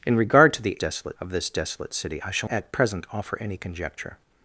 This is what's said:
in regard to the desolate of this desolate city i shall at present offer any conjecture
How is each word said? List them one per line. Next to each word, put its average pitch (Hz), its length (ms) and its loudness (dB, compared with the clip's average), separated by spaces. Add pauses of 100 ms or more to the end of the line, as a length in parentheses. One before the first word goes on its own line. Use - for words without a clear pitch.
in 123 100 4
regard 135 380 8
to - 80 -10
the 107 160 -4
desolate - 440 -6
of 90 120 -8
this 87 180 -2
desolate - 440 -6
city 78 280 -6
i - 80 -8
shall 107 200 -4
at 107 240 -6
present 104 420 0
offer - 280 -6
any 104 160 -6
conjecture 85 600 -10 (280)